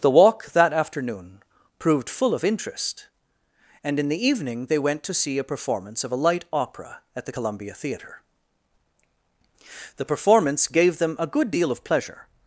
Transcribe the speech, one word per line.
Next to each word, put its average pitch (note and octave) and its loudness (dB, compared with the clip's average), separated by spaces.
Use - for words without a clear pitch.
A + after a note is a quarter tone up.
The C#3+ 4
walk F3+ 6
that E3+ 4
afternoon A2 -6
proved D3+ 0
full B3+ -2
of C3 -4
interest, - -6
and C#3+ -2
in C#3+ -2
the F#3 0
evening C3 -2
they D3+ 0
went D3 -2
to F#3+ -6
see C#3 -4
a C3+ -2
performance A2 -6
of A#2 -6
a B2+ -2
light E3+ 0
opera B2+ -6
at B2+ -8
the C3 -8
Columbia G#2 -6
Theater. - -10
The C#3 -6
performance D3+ 2
gave E3+ 4
them D#3+ -2
a E3 -2
good A#3+ -2
deal E3 0
of A2 -6
pleasure. - -4